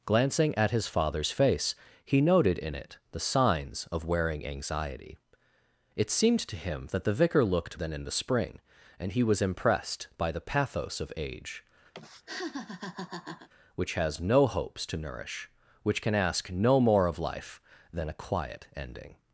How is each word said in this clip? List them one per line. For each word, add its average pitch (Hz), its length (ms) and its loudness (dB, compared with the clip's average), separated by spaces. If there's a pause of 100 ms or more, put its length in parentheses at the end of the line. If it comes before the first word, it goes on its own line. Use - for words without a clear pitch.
Glancing 135 500 2
at 107 160 4
his 117 160 0
father's 76 440 0
face, - 440 2 (280)
he 139 180 2
noted 147 360 4
in 78 160 -6
it - 240 -10 (140)
the - 80 -8
signs 87 720 0
of 82 160 -4
wearing 82 360 0
anxiety; 71 720 -6 (800)
it 104 140 0
seemed 233 300 4
to - 160 -6
him 78 340 -4
that 95 140 -2
the 107 100 2
vicar 139 320 4
looked 90 320 0
than 80 200 -6
in 71 100 -6
the 69 60 -8
spring, - 500 -2 (380)
and 95 140 -4
he 123 100 2
was 110 180 4
impressed - 680 0 (100)
by 82 120 0
the 82 120 -6
pathos - 580 -2
of 80 160 -6
age, - 480 -8 (2000)
which - 180 -4
has 78 260 -2
no 123 240 6
hopes - 400 -4
to 85 140 -6
nourish, 65 500 -10 (320)
which - 220 0
can 107 120 2
ask 92 360 0
no 113 280 4
more 104 280 6
of 85 120 -2
life - 440 -8 (280)
than 80 160 -6
a - 140 -10
quiet 71 460 -6 (100)
ending. 64 400 -12 (160)